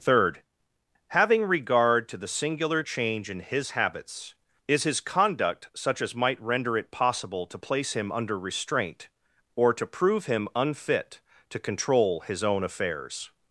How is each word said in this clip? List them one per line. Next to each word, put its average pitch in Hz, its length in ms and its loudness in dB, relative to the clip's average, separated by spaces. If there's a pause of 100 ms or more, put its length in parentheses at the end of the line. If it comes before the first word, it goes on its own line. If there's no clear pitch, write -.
Third, 107 400 4 (680)
having 220 340 4
regard 120 640 4
to - 80 -10
the 95 100 -8
singular 156 540 -2
change 110 500 -4
in 92 100 -8
his 131 320 -4
habits, - 640 -4 (320)
is 143 180 2
his 147 180 0
conduct 170 720 0
such - 260 -4
as 120 140 -4
might 123 260 0
render 117 380 -2
it 101 120 -4
possible 98 580 -2
to - 100 -14
place 139 380 -4
him 104 180 -4
under 110 260 -4
restraint 92 720 -6 (460)
or 120 180 4
to 113 140 -2
prove 202 400 0
him 107 280 0
unfit 135 680 -2 (280)
to - 100 -8
control 107 600 2
his 95 220 -4
own 101 200 2
affairs?" 82 680 -6 (200)